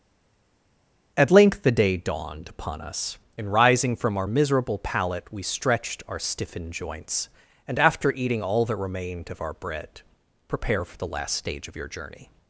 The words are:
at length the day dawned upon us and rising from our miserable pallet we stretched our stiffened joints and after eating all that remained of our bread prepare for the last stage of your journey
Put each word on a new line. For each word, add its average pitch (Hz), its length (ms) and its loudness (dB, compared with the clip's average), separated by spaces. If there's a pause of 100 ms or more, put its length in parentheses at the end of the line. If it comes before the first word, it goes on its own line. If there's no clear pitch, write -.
(1160)
at 143 140 4
length 202 320 8
the 135 80 4
day 104 260 4
dawned 78 520 -6
upon 78 340 -10
us - 380 -10 (180)
and 101 140 -4
rising 120 440 6
from 104 220 -2
our 95 80 -2
miserable 123 560 0
pallet 92 500 -2
we 101 140 -8
stretched - 640 -2
our 87 140 -8
stiffened - 520 -6
joints - 560 -8 (380)
and 135 140 -2
after 151 320 2
eating 120 280 -2
all 104 240 0
that 107 120 -2
remained 92 520 -6
of 87 120 -10
our 78 120 -6
bread - 500 -10 (440)
prepare 101 380 -2
for - 120 -18
the 87 120 -6
last 73 260 -6
stage 71 320 -8
of - 80 -18
your 73 140 -8
journey - 420 -14 (180)